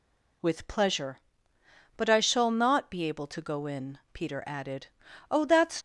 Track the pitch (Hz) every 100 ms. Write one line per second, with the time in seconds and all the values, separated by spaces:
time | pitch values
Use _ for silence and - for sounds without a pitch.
0 | _ _ _ _ 170 160 - - 196 -
1 | 135 131 _ _ _ _ _ - _ -
2 | 226 220 214 247 233 226 240 277 - 180
3 | 160 151 147 - 156 147 147 139 135 139
4 | _ - 160 139 - 143 135 135 - _
5 | - - - 302 285 330 330 -